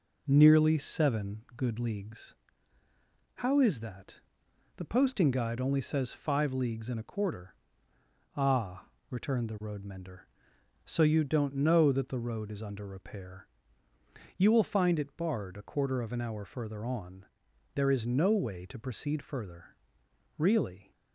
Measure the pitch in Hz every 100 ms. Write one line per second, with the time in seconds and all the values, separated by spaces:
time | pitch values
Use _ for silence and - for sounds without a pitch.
0 | _ _ - 143 151 156 156 156 - -
1 | 147 113 101 107 - 117 127 110 120 104
2 | 101 110 - _ _ _ _ _ _ _
3 | _ _ _ - 254 285 247 123 107 95
4 | - - _ _ _ _ _ - 160 240
5 | 269 - 156 123 117 117 131 139 - 143
6 | 127 - - 143 147 131 123 113 110 113
7 | - - 202 98 90 _ _ _ _ _
8 | _ _ _ - 139 131 98 90 - _
9 | _ 127 - 127 113 107 107 104 98 95
10 | 92 90 - _ _ _ _ _ - -
11 | 156 160 147 151 143 135 151 170 151 131
12 | 131 127 120 113 104 104 107 101 101 95
13 | - 101 92 92 - _ _ _ _ _
14 | _ - - - 196 233 - 202 180 160
15 | 143 - 170 120 95 98 - 139 139 131
16 | 113 120 120 107 101 127 110 107 117 120
17 | 90 92 - _ _ _ _ - 139 131
18 | 113 123 185 220 123 92 90 113 131 -
19 | 147 147 - 135 98 85 - _ _ _
20 | _ _ _ - 170 226 107 92 - _
21 | _